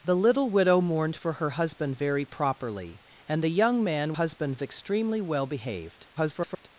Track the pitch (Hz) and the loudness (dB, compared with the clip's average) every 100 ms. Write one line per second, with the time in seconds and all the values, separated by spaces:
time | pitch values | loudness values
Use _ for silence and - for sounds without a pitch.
0 | 165 180 214 254 269 196 180 180 180 160 | 2 4 4 4 2 4 6 6 4 2
1 | 156 156 170 151 151 131 165 - 147 127 | 0 -2 -6 -2 -4 0 -2 -2 -4 -2
2 | 143 143 143 - 143 131 123 101 87 85 | 0 0 -4 -2 -2 -2 -6 -6 -10 -14
3 | - - - 156 160 170 226 247 208 151 | -20 -20 -4 0 0 2 2 2 0 0
4 | 151 156 165 - 143 131 135 - - 208 | -2 -2 -2 -2 -4 -4 -8 -10 -4 -2
5 | 226 220 180 147 135 139 123 95 80 - | 0 -2 -2 -2 -2 -4 -6 -6 -8 -16
6 | - - 156 - 170 - - | -14 -4 -2 -2 -6 -8 -14